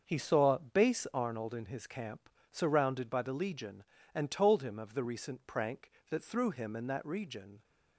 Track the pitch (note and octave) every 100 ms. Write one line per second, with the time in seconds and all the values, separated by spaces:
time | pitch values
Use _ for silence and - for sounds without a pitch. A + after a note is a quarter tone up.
0 | _ D#3 - D#3+ C#3 C3+ C#3 G3 B3 A#3
1 | - C3+ A#2+ A2+ A2 A#2+ F#2+ B2 - -
2 | A2+ A#2 _ _ _ - E3 D3+ C3+ C3
3 | A#2+ B2+ B2 C3+ G3 C#3+ A2 G2 - _
4 | _ D#3 D3 - G3+ G#3+ C3 G#2 A2 A#2
5 | A#2+ A#2 - C3 - B2+ A2 C#3 - _
6 | _ D#3+ - A#3 B3 C3 G#2+ A2+ B2 C3+
7 | - F#3+ F#3 A#2 G2 G#2+ _ _ _